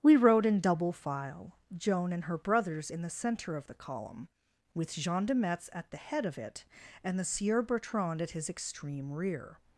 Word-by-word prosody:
We 305 +1 +12
rode 225 -4 +9
in 210 -3 +5
double 175 -1 +3
file, 140 +3 -7 0.2
Joan 180 0 +1
and 175 0 -3
her 170 0 -3
brothers 170 -4 +1
in 165 0 -6
the 170 - -5
center 215 -5 -3
of 145 - -9
the - - -13
column, - - -10 0.4
with 165 -1 -3
Jean 175 +4 0
de 270 - +2
Metz 175 -8 0
at 170 -2 -10
the - - -10
head 300 0 -3
of - - -4
it - - -10 0.4
and 185 0 -1
the 185 - -2
Sieur 215 +6 +2
Bertrand 220 -8 -1
at 170 - -3
his 160 -1 -5
extreme 140 -5 -7
rear. 160 -4 -5
175 Hz, 195 wpm, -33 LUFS, 165-215 Hz, 0.4 s, We